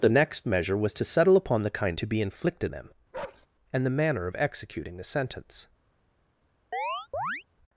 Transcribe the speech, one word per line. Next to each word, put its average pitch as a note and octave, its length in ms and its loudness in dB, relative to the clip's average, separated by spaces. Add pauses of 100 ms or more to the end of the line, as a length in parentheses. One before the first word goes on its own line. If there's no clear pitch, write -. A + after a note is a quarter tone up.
The A2+ 80 6
next C3+ 380 2
measure F#2 280 2
was G#2 180 0
to - 100 -2
settle F#3+ 340 6
upon B2 240 2
the G#2 80 0
kind F2 300 -2
to F#2 100 -4
be G#2+ 160 0
inflicted G2 500 -4
them, C#2+ 220 -12 (840)
and C3 120 0
the C3 120 0
manner D3 280 0
of F2+ 120 -6
executing - 580 -6
the F#2 80 -12
sentence. - 640 -6 (2000)